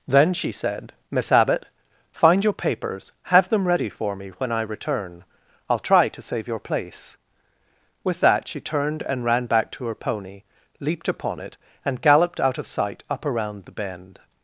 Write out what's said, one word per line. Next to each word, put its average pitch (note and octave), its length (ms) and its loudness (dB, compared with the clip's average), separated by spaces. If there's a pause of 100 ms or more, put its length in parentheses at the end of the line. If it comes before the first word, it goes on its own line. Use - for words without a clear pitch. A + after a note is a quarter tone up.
Then D3 260 4
she D#3+ 180 -4
said: G#2 420 -6 (180)
"Miss C3 200 0
Abbott, B2 360 4 (480)
find F3+ 280 4
your G#3+ 140 0
papers. A2 540 -4 (140)
Have F#3 240 4
them G3 180 0
ready E3+ 200 0
for G2+ 280 -4
me G2 140 -12
when A#2+ 220 -6
I A2+ 100 0
return. G#2 640 -6 (440)
I'll A#2+ 100 0
try E3 300 4
to - 140 -12
save A#2 240 -6
your A2+ 120 -4
place." - 560 -8 (880)
With F3+ 180 -2
that A2 260 4
she - 120 -10
turned D3+ 440 -4
and B2+ 200 -4
ran A#2+ 220 0
back A2+ 280 2
to C3 120 -10
her A2+ 100 -6
pony, G2+ 460 -8 (380)
leaped D#3+ 280 -4
upon F#2 320 -4
it F#2 200 -12 (260)
and C3 160 -2
galloped D#3+ 400 4
out C3+ 160 0
of - 80 -8
sight G#2 440 -4
up C#3 160 -6
around G#2+ 400 -4
the F#2+ 80 -16
bend. F#2 480 -8 (220)